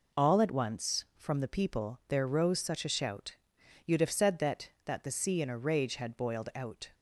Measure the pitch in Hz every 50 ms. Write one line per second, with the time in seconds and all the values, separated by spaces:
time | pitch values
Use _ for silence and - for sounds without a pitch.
0 | _ _ _ 143 143 147 180 208 226 185 123 135 123 107 110 - - - - -
1 | - _ _ _ - - 151 139 135 - - 196 196 185 - 117 107 104 123 -
2 | _ - 143 139 135 127 135 156 170 175 180 170 - - 160 - - 147 - -
3 | 147 110 101 101 _ - - _ _ _ _ _ _ - - - _ - 165 151
4 | 165 - - - 208 202 180 160 151 143 131 - - - _ _ _ - 135 -
5 | - 135 - - - 196 185 170 151 127 123 117 120 151 160 151 135 120 - -
6 | 123 117 117 - 123 117 113 113 113 - - 131 131 110 - _ - - _ _